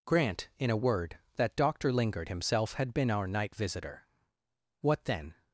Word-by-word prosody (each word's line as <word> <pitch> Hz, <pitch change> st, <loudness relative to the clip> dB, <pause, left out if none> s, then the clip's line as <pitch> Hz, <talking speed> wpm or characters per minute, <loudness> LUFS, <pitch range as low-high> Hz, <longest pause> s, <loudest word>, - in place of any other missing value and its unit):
Grant, 165 Hz, -3 st, +2 dB
in 130 Hz, -5 st, +1 dB
a -, -, +3 dB
word, 105 Hz, -7 st, 0 dB, 0.2 s
that -, -, +1 dB
Doctor 150 Hz, -3 st, +3 dB
Lingard 110 Hz, -9 st, 0 dB
himself 110 Hz, +5 st, +1 dB
had 130 Hz, -4 st, -2 dB
been 135 Hz, -5 st, +3 dB
our 105 Hz, -3 st, 0 dB
night 105 Hz, +1 st, -2 dB
visitor 100 Hz, -5 st, -5 dB, 0.8 s
what 150 Hz, +1 st, +3 dB
then? 80 Hz, -3 st, -3 dB
110 Hz, 165 wpm, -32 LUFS, 100-130 Hz, 0.8 s, a